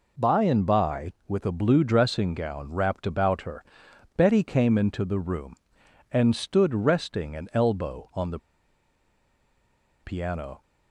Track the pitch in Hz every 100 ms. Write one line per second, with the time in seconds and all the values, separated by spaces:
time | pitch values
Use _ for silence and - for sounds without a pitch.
0 | _ - 117 180 208 117 92 104 80 71
1 | 85 _ - 98 98 87 104 139 131 117
2 | 123 - 92 82 78 73 73 87 95 -
3 | 98 87 95 92 - 76 _ - - -
4 | _ - 180 220 - 135 120 107 101 -
5 | 95 101 87 85 67 - _ _ _ _
6 | _ 123 117 113 - 190 185 113 117 170
7 | - 101 78 78 87 117 117 98 80 65
8 | - - 90 82 _ _ _ _ _ _
9 | _ _ _ _ _ _ _ _ _ _
10 | - 90 87 85 71 67 _ _ _